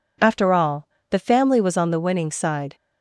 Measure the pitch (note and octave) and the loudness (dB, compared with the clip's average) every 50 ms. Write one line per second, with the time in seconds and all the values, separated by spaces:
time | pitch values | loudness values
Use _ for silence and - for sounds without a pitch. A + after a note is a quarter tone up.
0 | _ _ _ _ G#3+ A3 - - G3+ F#3 F#3 F3 E3 D3 D3 D3 - _ _ _ | _ _ _ _ 0 0 2 2 0 2 2 2 2 0 -2 -6 -10 _ _ _
1 | _ _ - F#3+ - - A#3+ B3+ C4+ C4+ C4 A#3+ G3 F#3 E3+ F#3 E3+ E3+ E3 E3 | _ _ -4 -4 0 0 2 2 4 2 2 2 2 0 0 0 0 0 -2 -2
2 | E3 F3+ F#3 F3+ E3 D#3 - - - E3 D3+ C#3+ C#3+ C#3 - _ _ _ _ _ | -2 -2 -2 -2 -4 -4 -6 -4 -4 -4 -4 -4 -8 -10 -14 _ _ _ _ _